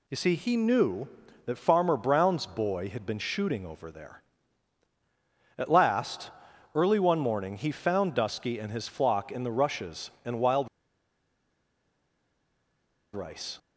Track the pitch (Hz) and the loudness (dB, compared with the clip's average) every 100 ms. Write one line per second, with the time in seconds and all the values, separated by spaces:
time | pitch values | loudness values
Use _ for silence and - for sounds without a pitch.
0 | _ 135 180 170 247 233 220 247 139 92 | _ -2 0 0 0 0 2 4 2 0
1 | 135 - - - - 123 - 170 180 139 | -8 -14 -20 -12 -8 0 4 6 6 2
2 | 113 147 180 170 - - 107 92 95 101 | 4 4 4 2 -4 -2 -2 -2 -4 -6
3 | 98 107 - - 202 120 90 80 80 80 | -6 -6 -4 -4 -2 -4 -6 -12 -14 -14
4 | - - _ _ _ _ _ _ _ _ | -18 -20 _ _ _ _ _ _ _ _
5 | _ _ _ _ _ - 131 165 143 101 | _ _ _ _ _ -10 4 4 6 2
6 | - - - - - - - 151 180 214 | -4 -12 -14 -18 -20 -20 -4 0 2 4
7 | 180 165 127 107 95 98 151 - 180 185 | 4 2 2 0 -4 -4 -6 -2 0 2
8 | 196 127 110 - 123 117 107 113 - - | 2 0 0 -2 -6 -6 -6 -8 -8 0
9 | 135 101 - 120 123 117 143 - 92 80 | 2 2 -2 -6 -4 0 0 -2 -10 -10
10 | - _ 120 117 127 135 127 _ _ _ | -16 _ -8 0 2 2 -2 _ _ _
11 | _ _ _ _ _ _ _ _ _ _ | _ _ _ _ _ _ _ _ _ _
12 | _ _ _ _ _ _ _ _ _ _ | _ _ _ _ _ _ _ _ _ _
13 | _ 101 82 78 - - _ | _ -10 -10 -12 -12 -14 _